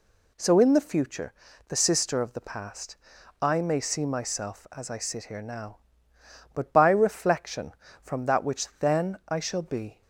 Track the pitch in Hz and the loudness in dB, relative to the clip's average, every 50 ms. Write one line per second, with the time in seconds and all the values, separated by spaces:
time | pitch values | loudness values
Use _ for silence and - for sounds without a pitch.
0 | _ _ _ _ _ _ _ _ - 185 175 185 240 262 277 302 - - - 160 | _ _ _ _ _ _ _ _ 2 4 6 6 8 6 6 4 2 0 -2 -2
1 | 135 - - - 80 - _ _ - - - _ _ _ - - - - 170 - | -2 -2 -6 -12 -12 -12 _ _ -20 -20 -20 _ _ _ -2 0 2 2 2 0
2 | - - 143 127 120 113 _ 120 _ - - 113 101 104 - - - - - _ | 0 -2 -2 -2 -2 -4 _ -14 _ -12 -12 -12 -12 -12 -14 -14 -16 -16 -18 _
3 | _ - - - - - _ _ 143 147 156 165 170 170 156 139 - - - 156 | _ -20 -20 -20 -20 -20 _ _ -2 0 0 0 0 0 -2 -2 -2 -4 -4 -4
4 | 151 143 135 123 117 - - - 104 101 98 - - - - 139 127 - 117 110 | -4 -2 -4 -4 -4 -6 -6 -6 -8 -8 -10 -14 -20 -20 -16 -14 -12 -10 -10 -8
5 | - - - 113 - - 107 104 107 113 120 117 107 104 104 _ _ _ _ _ | -8 -8 -8 -10 -12 -10 -12 -12 -10 -10 -12 -12 -12 -14 -16 _ _ _ _ _
6 | _ _ _ _ _ - - - - _ _ 147 135 _ _ 151 156 170 190 208 | _ _ _ _ _ -20 -20 -20 -20 _ _ -8 -8 _ _ 8 8 8 8 6
7 | 220 208 - - - 180 170 - - - - - 82 - - _ _ - - _ | 4 2 0 -2 0 0 0 0 -2 -12 -10 -10 -10 -12 -14 _ _ -20 -20 _
8 | _ - 135 131 123 131 135 - - 143 131 - - - _ _ - 147 151 165 | _ -8 -8 -4 0 0 0 2 0 -2 -4 -6 -8 -12 _ _ 0 2 2 2
9 | 170 190 190 - _ - 160 160 - - - 180 165 - 131 117 107 104 - _ | 0 -4 -6 -10 _ -6 -6 -6 -6 -4 -6 -6 -6 -4 -6 -6 -6 -10 -14 _
10 | _ | _